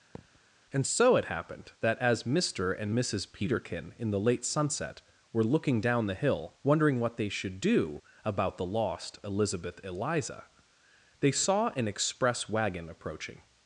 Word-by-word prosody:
And 135 -1 +1
so - - +6
it - - +2
happened - - -8
that 115 -1 +2
as 120 -2 +2
Mister 125 - +1
and 105 +1 -4
Missus 120 -6 0
Peterkin - - -4
in 110 -2 -3
the 100 - +1
late 120 +3 +2
sunset 150 +4 -1 0.3
were 115 -1 +2
looking 145 -3 +2
down 120 -2 +2
the 95 - -2
hill, - - -1
wondering 150 -2 +5
what 115 0 -2
they 110 -3 -2
should 95 -1 -5
do - - +2 0.2
about 105 -3 -1
the 95 - -3
lost 110 +4 -3
Elizabeth 100 -4 -3
Eliza, 90 -2 -4 0.7
they 140 - +5
saw 195 - +3
an 125 - -2
express 120 +4 0
wagon 100 -6 -2
approaching. 85 - -10
115 Hz, 155 wpm, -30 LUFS, 100-125 Hz, 0.7 s, so